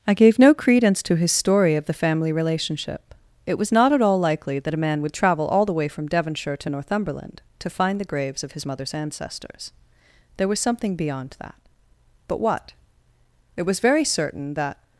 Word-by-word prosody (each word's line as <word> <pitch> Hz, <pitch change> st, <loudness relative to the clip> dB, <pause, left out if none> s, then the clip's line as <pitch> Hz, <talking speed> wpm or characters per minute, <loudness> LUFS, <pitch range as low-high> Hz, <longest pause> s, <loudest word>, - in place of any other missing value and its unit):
I 205 Hz, -, +4 dB
gave 225 Hz, +2 st, +7 dB
no 275 Hz, +3 st, +10 dB
credence 245 Hz, -9 st, +3 dB
to 175 Hz, -, +1 dB
his 170 Hz, 0 st, +2 dB
story 190 Hz, -4 st, +4 dB
of 150 Hz, 0 st, -3 dB
the 165 Hz, -, -3 dB
family 160 Hz, 0 st, -1 dB
relationship 160 Hz, -1 st, -4 dB, 0.3 s
it -, -, -2 dB
was 210 Hz, +2 st, -3 dB
not 235 Hz, +4 st, +6 dB
at 290 Hz, -3 st, +3 dB
all 195 Hz, -3 st, +3 dB
likely 155 Hz, -5 st, -2 dB
that 155 Hz, +3 st, -6 dB
a 160 Hz, 0 st, -2 dB
man 150 Hz, -1 st, -1 dB
would 150 Hz, 0 st, -5 dB
travel 170 Hz, -6 st, +1 dB
all 195 Hz, +5 st, +3 dB
the 195 Hz, -, -3 dB
way 155 Hz, -3 st, -1 dB
from 150 Hz, +1 st, -9 dB
Devonshire 155 Hz, -3 st, -3 dB
to 150 Hz, -, -9 dB
Northumberland 145 Hz, +9 st, -6 dB, 0.2 s
to 180 Hz, -, -7 dB
find 185 Hz, +3 st, -1 dB
the 200 Hz, -, -6 dB
graves 140 Hz, -3 st, -5 dB
of 140 Hz, -, -11 dB
his 145 Hz, -1 st, -10 dB
mother's 135 Hz, +1 st, -7 dB
ancestors. 150 Hz, -1 st, -10 dB, 0.7 s
There 190 Hz, 0 st, 0 dB
was 210 Hz, 0 st, -1 dB
something 235 Hz, -5 st, -2 dB
beyond 140 Hz, -5 st, -7 dB
that -, -, -15 dB, 0.7 s
but -, -, -4 dB
what? 65 Hz, -1 st, -3 dB, 0.8 s
It 175 Hz, -, -4 dB
was 190 Hz, 0 st, -1 dB
very 285 Hz, +6 st, +4 dB
certain 145 Hz, -, -3 dB
that 145 Hz, -2 st, -4 dB
160 Hz, 195 wpm, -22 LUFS, 150-200 Hz, 0.8 s, no